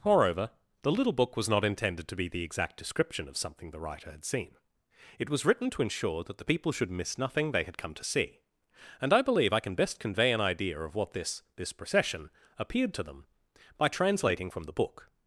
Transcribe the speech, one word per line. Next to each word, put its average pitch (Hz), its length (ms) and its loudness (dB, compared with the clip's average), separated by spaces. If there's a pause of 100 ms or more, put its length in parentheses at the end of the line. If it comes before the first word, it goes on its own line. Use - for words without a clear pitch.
Moreover, 110 460 4 (320)
the 135 100 2
little 185 220 2
book 127 240 2
was 107 120 -2
not 104 140 6
intended 95 440 0
to - 80 -8
be 90 120 -2
the 87 160 -4
exact 85 340 -4
description - 500 -4
of 67 100 -10
something 80 340 -8
the 76 80 -12
writer 78 320 -8
had 76 140 -16
seen; - 300 -4 (640)
it 120 100 -2
was 143 160 0
written 247 240 6
to - 140 -2
ensure 87 400 -2
that - 160 -12
the - 120 -2
people 165 200 2
should 113 180 0
miss 90 300 -4
nothing 151 320 -2
they 92 120 2
had 90 140 -8
come 80 160 -8
to - 100 -12
see, - 360 -2 (600)
and 139 140 2
I 233 80 6
believe 185 320 4
I 110 60 4
can 98 160 -4
best - 240 0
convey 113 320 2
an 113 100 2
idea 90 400 0
of 78 140 -8
what 104 180 -2
this - 320 -6 (140)
this 92 160 -6
procession 95 560 -2 (280)
appeared 240 360 -2
to - 100 -6
them 69 220 -12 (520)
by 147 120 0
translating 117 600 0
from 82 160 -8
the 78 120 -6
book. - 320 -2 (160)